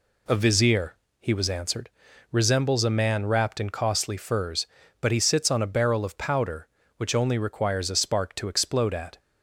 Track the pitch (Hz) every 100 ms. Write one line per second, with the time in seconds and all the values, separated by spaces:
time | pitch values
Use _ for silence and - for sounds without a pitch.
0 | _ _ - 113 110 101 120 107 85 _
1 | _ _ - 101 92 87 92 117 117 _
2 | - - _ 120 110 131 135 127 113 110
3 | 110 107 104 113 110 - 107 - 113 101
4 | - 98 - 110 87 82 - _ - _
5 | 117 117 - 160 - 123 101 117 120 113
6 | 101 - - 143 98 80 - _ _ _
7 | 110 120 127 117 107 - 104 98 90 92
8 | - 104 92 - 101 - - 131 113 87
9 | 82 - _ _